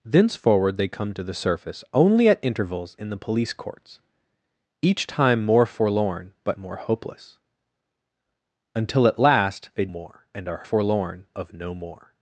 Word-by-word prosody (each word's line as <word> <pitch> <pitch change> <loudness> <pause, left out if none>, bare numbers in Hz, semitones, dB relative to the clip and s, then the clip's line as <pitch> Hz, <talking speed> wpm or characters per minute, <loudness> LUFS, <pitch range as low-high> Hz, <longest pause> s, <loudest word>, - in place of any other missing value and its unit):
Thenceforward 110 - +3
they 100 - 0
come 105 +2 -7
to 95 - -8
the 95 +1 -8
surface - - -4
only 220 +8 +6
at 205 -9 +5
intervals 90 -8 -4
in 105 0 -9
the 100 - -6
police 110 +3 -2
courts, - - -15 0.8
each 185 +6 +2
time 125 -6 +2
more 115 +2 +5
forlorn, 100 -4 -2
but - - -3
more 95 -1 -11
hopeless, 115 0 -6 1.4
until 115 +3 +2
at 115 - +2
last 100 -8 +3
they 100 - -2
more 85 -2 -15
and 95 -3 -10
are 85 -1 -8
forlorn 100 -3 -2
of - - -9
no 90 +1 -9
more. 85 -1 -14
105 Hz, 150 wpm, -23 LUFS, 95-115 Hz, 1.4 s, only